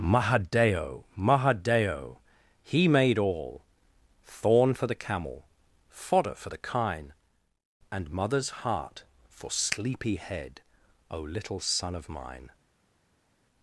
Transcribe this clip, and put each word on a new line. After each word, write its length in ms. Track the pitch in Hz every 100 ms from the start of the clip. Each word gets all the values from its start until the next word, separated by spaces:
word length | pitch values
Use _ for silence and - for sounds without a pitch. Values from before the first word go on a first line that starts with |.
Mahadeo! 1000 | 85 117 107 123 90 117 117 90 73 60 -
Mahadeo! 1000 | - 101 135 135 110 101 117 101 73 64 62 _ _ _ _
He 240 | - 147 180
made 320 | 139 131 107
all 420 | 101 85 64 64 _ _ _ _ _ _
Thorn 480 | - - 107 117 127
for 140 | 127 127
the 80 |
camel, 500 | - - 95 76 64 - _ _ _ _
fodder 440 | - - 185 107
for 140 | - 101
the 100 | -
kine, 540 | - 123 110 80 71 - _ _ _ _ _ _ _
And 180 | 98 80
mother's 540 | 87 101 139 139 -
heart 400 | 123 95 67 - - _ _
for 220 | - -
sleepy 640 | - - - 113 127 113
head, 460 | 92 - 90 67 - _ _ _ _ _
O 80 | 82
little 400 | 76 85 - 95
son 360 | - - 90
of 120 | 87 -
mine! 440 | 76 64 64 65 _ _ _ _ _ _ _ _ _ _ _